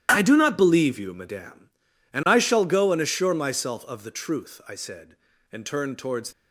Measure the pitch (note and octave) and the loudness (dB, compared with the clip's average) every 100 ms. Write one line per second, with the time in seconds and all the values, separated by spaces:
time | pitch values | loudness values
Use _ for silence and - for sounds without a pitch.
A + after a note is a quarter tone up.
0 | - G3+ G3+ D4+ D4+ F#3+ F#3 E3+ D3 G#2 | 4 4 6 6 4 4 4 6 2 -2
1 | F#2+ F2+ F2+ G2 F2 - _ _ _ _ | -10 -10 -12 -14 -14 -20 _ _ _ _
2 | _ C3 E3 A#3 A3+ A3+ F3+ F#3+ G3+ E3 | _ -4 2 2 4 2 2 2 2 0
3 | D3 - F#3 E3+ C#3 B2+ C3+ A#2 - A#2 | -2 -2 -2 0 -2 -4 -6 -8 -10 -12
4 | G#2+ - - D3 - - - G#2 - F2+ | -12 -12 -6 -6 -6 -20 -18 -14 -14 -14
5 | D#2+ _ _ _ _ A2 G#2 D3 C#3 B2 | -20 _ _ _ _ -14 -8 -6 -6 -8
6 | C3 B2 A2 - _ | -8 -8 -8 -18 _